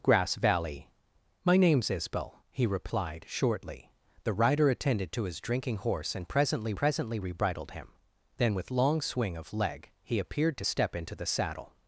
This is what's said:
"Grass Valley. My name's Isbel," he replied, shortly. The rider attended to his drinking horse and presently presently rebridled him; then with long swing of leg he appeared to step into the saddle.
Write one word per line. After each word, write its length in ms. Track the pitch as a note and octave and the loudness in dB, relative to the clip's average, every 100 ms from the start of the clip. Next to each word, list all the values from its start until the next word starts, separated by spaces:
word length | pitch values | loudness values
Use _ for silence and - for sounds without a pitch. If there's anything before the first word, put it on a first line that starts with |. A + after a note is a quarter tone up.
"Grass 300 | - G#2+ F#2 | 6 4 4
Valley. 560 | - G#2+ F2 E2 C#2 - _ _ _ _ _ | 0 2 2 -2 -8 -14 _ _ _ _ _
My 120 | F3 F#3 | 4 6
name's 340 | F3+ C#3+ - | 6 6 2
Isbel," 520 | F2+ - F2+ - - _ | -2 -2 -4 -6 -12 _
he 160 | - | 0
replied, 580 | A#2 G2 - A2 E2+ D#2+ - | 0 0 0 -2 -2 -6 -10
shortly. 640 | - B2+ G#2+ D#2+ C2 - _ _ - | 0 0 0 -4 -12 -16 _ _ -6
The 100 | - | -4
rider 340 | G2 A#2 C#3+ D3 | 2 4 6 4
attended 440 | B2 C#3+ A2 F#2 | 4 0 0 -2
to 140 | - | -2
his 140 | G2 E2+ | -4 -4
drinking 380 | - B2+ B2+ G#2+ | -4 -2 -2 -2
horse 380 | A#2+ E2+ - | -2 -2 -4
and 120 | G2+ F2 | -6 -2
presently 460 | C#3+ D3 C#3 A2 | 0 0 0 -4
presently 440 | G2 D3 - A#2 A2+ | 0 0 0 -4 -4
rebridled 540 | F#2 F2 G2+ D#2+ D2+ | -4 -2 -2 -2 -8
him; 220 | D#2+ - _ _ _ _ - | -10 -14 _ _ _ _ -2
then 160 | A#2+ | 0
with 160 | G2 - | 0 -2
long 320 | B2+ C3+ D#3 | 2 2 2
swing 340 | - B2+ G#2 E2 | -2 -2 -2 -4
of 180 | - | -6
leg 360 | G#2+ F#2+ C#2+ - _ | -2 -2 -4 -16 _
he 160 | - A#2 | -4 -2
appeared 360 | F2+ - D#3+ D3 | -2 -2 -2 -2
to 80 | |
step 320 | - - A2 F2 | -4 0 -2 -2
into 200 | E2 F#2+ | -8 -6
the 100 | F2 | -4
saddle. 460 | - F2 D#2 - _ | -2 -2 -4 -12 _